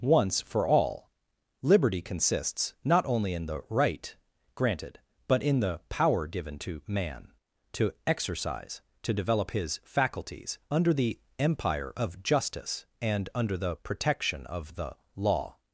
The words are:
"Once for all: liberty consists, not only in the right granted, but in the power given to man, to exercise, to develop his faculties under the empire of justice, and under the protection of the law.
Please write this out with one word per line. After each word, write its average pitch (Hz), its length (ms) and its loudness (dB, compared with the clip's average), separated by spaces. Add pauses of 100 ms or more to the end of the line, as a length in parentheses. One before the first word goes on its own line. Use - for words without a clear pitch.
"Once 123 380 4
for 101 260 0
all: 82 460 2 (500)
liberty 127 400 4
consists, - 720 -2 (120)
not 165 200 4
only 107 280 0
in 82 140 -2
the 78 200 -4
right 110 480 0 (400)
granted, 90 420 -2 (300)
but 127 160 4
in 139 160 4
the 92 300 0
power 123 360 2
given 76 320 -6
to 80 300 -6
man, 85 460 -4 (400)
to 107 180 2 (160)
exercise, 76 720 -4 (220)
to 113 120 -2
develop 101 380 0
his 90 320 -4
faculties - 760 -4 (120)
under 165 240 2
the 127 260 2 (200)
empire 78 580 0
of 92 260 -4
justice, - 600 -2 (160)
and 104 320 0
under 107 240 0
the 87 200 -2
protection - 720 -2
of 78 280 -8
the 73 220 -6 (180)
law. 95 440 0 (140)